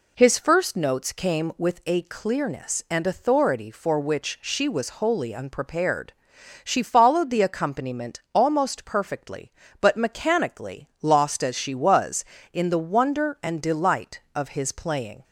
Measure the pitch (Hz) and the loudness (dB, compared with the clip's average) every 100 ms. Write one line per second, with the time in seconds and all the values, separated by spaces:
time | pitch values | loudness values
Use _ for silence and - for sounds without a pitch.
0 | _ - 247 - - 349 - 185 147 131 | _ 4 4 4 2 2 2 -2 -2 -2
1 | - - 185 156 160 - 175 175 - 175 | -4 -6 -2 -2 -4 -2 -4 -2 -4 -4
2 | - - 214 262 269 147 - - - 165 | -4 -8 -4 -2 -4 -6 -8 -8 -4 -2
3 | 180 - - 269 254 123 107 - 165 151 | -2 -2 2 4 2 0 -6 -6 -2 0
4 | 143 147 - - - - 285 170 120 - | 0 -2 -4 -10 -8 -4 -2 -2 -6 -4
5 | 214 220 120 107 139 - 135 160 180 92 | -2 -2 -4 -8 -10 -8 -6 -2 -2 -2
6 | - _ _ _ - - - 254 - 247 | -8 _ _ _ -20 -18 -6 -4 4 6
7 | 240 330 294 240 190 - 156 135 131 123 | 8 6 0 2 2 0 -4 -4 -8 -8
8 | 120 - _ 196 269 294 269 - - 208 | -10 -12 _ 2 4 2 0 -4 -4 -4
9 | 196 139 - 95 - _ - _ 202 - | -4 -10 -10 -14 -14 _ -20 _ 2 4
10 | 226 - 311 349 185 - 104 101 143 _ | -4 -2 0 0 0 -6 -12 -12 -18 _
11 | 151 147 143 - 135 123 - 131 165 175 | 4 4 4 -2 -4 -4 -8 -2 4 4
12 | 80 - - - - 175 175 170 165 214 | 2 -8 -10 -20 -10 -4 0 -2 0 0
13 | 269 285 302 285 165 165 160 156 185 139 | 0 0 -4 -4 -6 -4 -2 0 0 0
14 | - - _ 147 143 147 135 - 170 143 | -4 -20 _ -6 -6 -6 -6 -6 -6 -6
15 | 110 107 _ | -6 -14 _